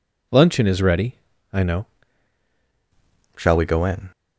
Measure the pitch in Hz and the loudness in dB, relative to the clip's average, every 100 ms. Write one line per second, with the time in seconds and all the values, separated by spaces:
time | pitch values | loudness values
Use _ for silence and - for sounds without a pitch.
0 | _ _ _ 123 170 - 104 90 95 85 | _ _ _ 2 2 2 0 0 0 0
1 | 117 _ _ _ _ 95 90 87 - _ | -4 _ _ _ _ -4 -2 -4 -8 _
2 | _ _ _ _ _ _ _ _ _ _ | _ _ _ _ _ _ _ _ _ _
3 | _ _ _ - 90 82 82 82 90 92 | _ _ _ -4 0 2 0 -2 -2 -6
4 | 98 _ _ | -12 _ _